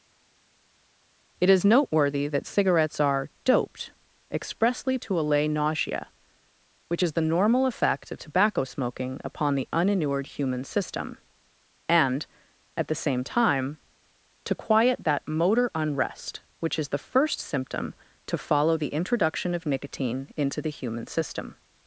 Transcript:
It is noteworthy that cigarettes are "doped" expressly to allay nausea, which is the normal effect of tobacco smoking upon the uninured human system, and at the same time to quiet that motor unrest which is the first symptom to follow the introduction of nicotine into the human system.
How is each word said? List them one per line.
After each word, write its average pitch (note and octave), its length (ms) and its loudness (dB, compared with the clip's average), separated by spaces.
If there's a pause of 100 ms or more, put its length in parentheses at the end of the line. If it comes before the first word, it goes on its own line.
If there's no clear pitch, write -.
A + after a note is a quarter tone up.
(1400)
It F3+ 100 4
is F#3+ 160 6
noteworthy D3 640 4
that D3+ 180 -2
cigarettes F3 520 2
are C#3 300 2 (160)
"doped" - 480 0 (400)
expressly B3 680 -2
to F#3 220 -2
allay D3+ 280 2
nausea, D3+ 600 -2 (800)
which E3+ 160 0
is E3+ 100 0
the D#3+ 160 0
normal G#3+ 380 2
effect C#3 460 -2
of - 60 -8
tobacco F3+ 440 0
smoking C3 640 -4
upon D3 300 -2
the C#3 180 -2
uninured D#3 560 0
human C3 340 -2
system, - 560 -4 (720)
and D3 380 2 (500)
at D3+ 120 -2
the D#3 60 0
same C3 300 -2
time D3+ 540 0 (680)
to - 100 -2
quiet A3+ 480 2
that D3+ 240 0
motor F#3+ 480 2
unrest D3+ 640 -4 (200)
which - 180 -2
is D3 100 -4
the - 160 -4
first - 360 0
symptom - 560 -6 (320)
to D3 100 -2
follow D#3+ 400 2
the D#3 160 -4
introduction F3 640 -2
of E3+ 100 -6
nicotine C3+ 720 -4
into C#3+ 240 -2
the D3+ 100 -4
human A#2 360 -6
system. - 480 -6 (320)